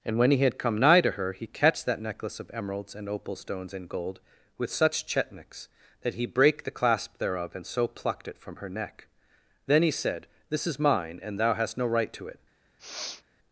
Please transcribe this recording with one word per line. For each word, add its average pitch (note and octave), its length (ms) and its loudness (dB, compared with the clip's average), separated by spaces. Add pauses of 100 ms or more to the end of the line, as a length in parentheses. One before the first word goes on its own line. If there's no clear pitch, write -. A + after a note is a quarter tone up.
And A2 140 -2
when B2 140 6
he C#3 60 6
had C3 220 2
come A2+ 180 0
nigh D#3 240 6
to B2+ 100 0
her F#2+ 220 -4
he A2+ 140 -10
catched - 380 2
that G#2 160 -2
necklace A2 380 -6
of G2 120 -12
emeralds G2+ 440 -6
and G#2 120 -8
opal G#2 280 -4
stones F#2 380 -8
and F#2 160 -8
gold F#2 300 -4 (380)
with B2 140 -2
such - 340 2
chetniks - 640 -6 (340)
that A2+ 140 -2
he A#2 100 0
brake C#3 400 4
the - 60 -4
clasp - 480 2
thereof F#2 360 -2
and F#2 120 -10
so A#2+ 200 0
plucked - 420 -4
it - 100 -12
from F2 180 -12
her G2 140 -8
neck. - 380 -8 (580)
Then D3+ 160 4
he E3 100 2
said," F2 340 -4 (240)
This - 160 -2
is D3 140 -4
mine F#2+ 420 2
and G2+ 160 -6
thou A2 160 2
hast A2 240 -4
no B2+ 80 0
right A2+ 280 0
to F2 140 -10
it - 120 -14 (1120)